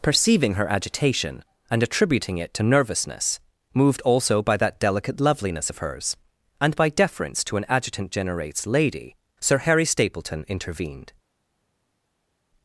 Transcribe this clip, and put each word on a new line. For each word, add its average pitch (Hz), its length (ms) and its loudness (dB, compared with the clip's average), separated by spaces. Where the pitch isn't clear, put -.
Perceiving 147 540 4
her 101 120 0
agitation, 98 760 -2
and 117 140 2
attributing 120 540 0
it 85 180 -6
to - 80 0
nervousness, 110 760 0
moved 135 280 4
also 120 400 2
by 104 160 0
that 101 220 -2
delicate 101 420 0
loveliness 104 500 0
of - 100 -8
hers, 69 380 -6
and 151 160 2
by 160 120 2
deference - 560 -2
to - 120 -4
an 101 120 -2
adjutant 117 420 -2
generates 87 560 -4
lady, 113 500 0
Sir 135 180 2
Harry 160 260 2
Stapleton 87 640 -2
intervened. 82 640 -6